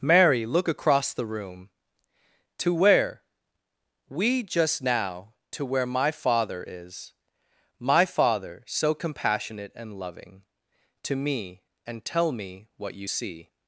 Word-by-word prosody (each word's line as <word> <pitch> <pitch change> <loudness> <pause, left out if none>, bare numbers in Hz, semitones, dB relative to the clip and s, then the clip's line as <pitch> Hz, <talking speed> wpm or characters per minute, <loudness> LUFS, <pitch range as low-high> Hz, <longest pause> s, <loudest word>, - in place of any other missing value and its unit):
Mary, 160 -10 +6
look 170 +9 +1
across 140 -3 +2
the 120 - -4
room 95 -3 -9 0.9
to 175 - +1
where 205 - +5 0.9
we 250 +4 +1
just 165 - +1
now; 110 -5 -2 0.2
to - - -5
where 130 -1 0
my 130 +3 +1
father 115 - 0
is 90 0 -12 0.7
my - - +5
father, 85 +6 0
so 155 +4 +1
compassionate 110 - -3
and 110 -4 -11
loving 95 +1 -12 0.6
to 140 - -2
me 120 -10 -4 0.2
and 115 -1 -9
tell 170 -1 +1
me 100 -4 -9
what 100 - -8
you 100 0 -10
see." 85 -4 -5
120 Hz, 125 wpm, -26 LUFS, 100-155 Hz, 0.9 s, Mary